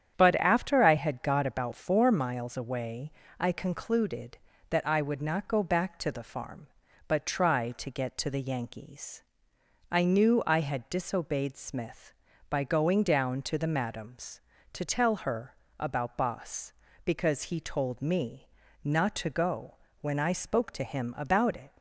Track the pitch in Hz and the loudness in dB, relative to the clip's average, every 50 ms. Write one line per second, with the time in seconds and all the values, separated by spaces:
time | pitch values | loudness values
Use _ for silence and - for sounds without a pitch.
0 | _ _ _ - 185 180 180 - - 180 208 247 - - 285 269 226 165 156 143 | _ _ _ 6 6 6 6 6 4 4 4 4 2 2 4 6 8 8 6 6
1 | 143 160 127 123 - 143 139 143 139 131 - 131 123 120 120 - - - 185 214 | 2 -2 -4 -2 -2 0 0 2 0 0 -2 -2 -4 -4 -6 -10 -2 2 4 4
2 | 240 254 226 160 131 123 123 123 120 123 - 131 117 117 127 123 117 113 113 120 | 6 6 4 4 2 0 -2 -4 -6 -6 -6 -8 -6 -4 -4 -4 -4 -4 -6 -8
3 | 139 151 - - - - - - 170 185 175 - - 185 170 - - - 226 233 | -10 -12 -14 -20 -20 -20 -6 -2 -2 -2 0 0 -2 -2 -4 -4 -2 0 0 2
4 | 220 180 - 120 120 120 - - - _ _ _ _ _ 165 160 - 147 156 156 | 2 0 -2 -8 -8 -12 -16 -20 -20 _ _ _ _ _ -2 0 0 2 0 0
5 | 147 143 147 127 147 156 160 196 - - 226 214 202 160 180 170 185 190 - _ | 0 -2 -4 -4 -2 -2 -2 -4 -2 0 -2 -2 0 2 0 0 0 -2 -6 _
6 | - 156 127 123 117 - - 123 117 - - - 151 _ _ _ _ _ _ - | -6 -6 -6 -6 -12 -10 -10 -10 -10 -10 -14 -16 -18 _ _ _ _ _ _ -20
7 | - _ 160 147 _ - - - 185 170 151 127 117 120 123 - - 135 - - | -4 _ -2 -2 _ -6 -2 2 2 2 2 2 0 -4 -6 -8 -10 -8 -4 -4
8 | 131 123 _ - - 143 131 139 131 131 131 123 120 120 - 117 - - - - | -4 -4 _ -4 -4 -2 -4 -4 -4 -4 -4 -4 -6 -8 -10 -16 -16 -16 -16 -14
9 | - - - - _ _ _ _ _ _ _ _ _ _ _ _ _ _ 170 175 | -14 -14 -14 -18 _ _ _ _ _ _ _ _ _ _ _ _ _ _ 0 2
10 | 180 180 185 196 214 226 240 233 - - 160 165 156 139 147 131 - _ - 185 | 4 4 6 6 6 6 6 4 4 2 2 2 2 0 -4 -6 -6 _ -6 -6
11 | - - - 185 160 - 151 139 139 139 135 - - - - 127 113 117 - - | -4 -2 -2 -2 -2 0 -2 -2 -2 -2 -6 -10 -12 -8 -6 -6 -6 -8 -12 -20
12 | - - _ _ _ _ _ _ - - - 143 143 - 170 156 156 170 190 208 | -20 -20 _ _ _ _ _ _ -8 -4 -2 -2 0 0 2 2 4 4 2 2
13 | 208 180 156 139 131 127 127 135 139 - - 147 160 160 160 139 120 113 110 110 | 4 4 2 2 2 0 -2 -4 -4 -4 -4 -2 0 0 0 -2 -2 -4 -6 -10
14 | 107 117 123 - - - - - _ _ _ _ _ - - - 170 - - - | -12 -14 -16 -16 -16 -18 -18 -20 _ _ _ _ _ -18 -10 -8 -6 -4 0 2
15 | 247 226 214 180 - 139 120 110 123 - _ _ _ _ _ - 151 139 123 127 | 2 2 2 2 -2 -4 -4 -4 -6 -12 _ _ _ _ _ -6 -6 -4 -2 -2
16 | 120 120 _ - 135 120 113 - - - - - - - _ _ _ _ _ - | -4 -4 _ -2 -2 -2 -2 -6 -12 -12 -12 -12 -12 -14 _ _ _ _ _ -6
17 | - - 170 - - 165 147 - - - 175 160 - - - 151 135 127 123 - | -4 -4 -2 2 2 0 0 0 -4 -6 -6 -6 -6 -4 -2 -2 -2 -2 -4 -4
18 | 135 151 180 180 127 - - 131 - _ _ _ _ _ _ _ - 147 147 160 | -2 0 0 0 0 -2 -6 -14 -20 _ _ _ _ _ _ _ -2 0 2 2
19 | 180 208 - - - 165 - - 160 143 131 113 - 160 - _ _ _ _ _ | 2 0 -2 -4 -6 -4 0 0 0 0 -2 -4 -8 -14 -20 _ _ _ _ _
20 | - 147 143 143 147 170 185 - - - - 226 240 - - - 131 - - 135 | -4 -2 -2 0 0 0 -2 -4 -4 0 0 0 0 -2 -6 -8 -6 -4 -2 -4
21 | 120 120 123 - 147 135 185 202 240 226 - - 135 - _ _ | -4 -4 -6 -8 0 2 2 4 4 2 -2 -4 -12 -18 _ _